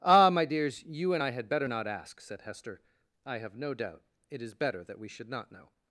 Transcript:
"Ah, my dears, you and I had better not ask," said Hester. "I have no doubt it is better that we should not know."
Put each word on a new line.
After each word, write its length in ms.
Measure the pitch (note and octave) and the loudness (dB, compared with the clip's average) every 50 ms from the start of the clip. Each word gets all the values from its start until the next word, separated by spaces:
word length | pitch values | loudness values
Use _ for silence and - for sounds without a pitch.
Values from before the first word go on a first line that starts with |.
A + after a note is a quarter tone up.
| - | 8
"Ah, 260 | F3+ F#3 G3 G3 F#3 | 10 10 10 10 8
my 160 | F3+ E3+ E3 | 6 4 2
dears, 380 | C3 D3+ D#3 D3+ D3 B2+ - - | 2 0 0 0 0 -2 -6 -14
you 300 | E3+ D#3 D3+ F3 F#3 F3+ | -12 -6 -2 0 0 0
and 100 | D#3+ | 0
I 100 | C#3+ C3+ | 0 -2
had 180 | A#2+ B2+ A2+ G#2 | -2 -6 -4 -2
better 180 | D3 D3+ C#3+ | -2 -2 0
not 220 | C3 A#2 A2+ G#2+ | -2 -2 -4 -4
ask," 340 | G#2 G#2 F#2 D#2+ - - - | -4 -6 -8 -10 -14 -20 -20
said 220 | - - G#2 G2 - | -14 -14 -14 -12 -12
Hester. 380 | G#2+ G#2 - - A#2 F#2+ - _ _ _ _ _ _ _ _ _ | -14 -14 -12 -14 -16 -16 -16 _ _ _ _ _ _ _ _ _
"I 140 | C#3 B2 A2 | -8 -8 -8
have 160 | A2+ G#2 G2+ | -8 -10 -10
no 180 | A#2 C#3+ D3 C3+ | -8 -8 -8 -6
doubt 300 | A2+ A#2+ F#2 E2 - _ _ _ _ _ _ | -6 -6 -8 -8 -14 _ _ _ _ _ _
it 140 | D3 B2+ A#2 | -12 -12 -12
is 100 | A2+ G#2+ | -12 -6
better 300 | _ D3 C3+ - F2+ F2 | _ -4 -4 -4 -6 -12
that 160 | - G#2 F#2+ | -12 -14 -14
we 100 | A2 G#2 | -14 -16
should 200 | - - A2+ A2+ | -14 -16 -12 -10
not 220 | C3 B2 G#2 _ | -10 -10 -10 _
know." 200 | G2 G2 - _ _ _ _ _ | -20 -20 -20 _ _ _ _ _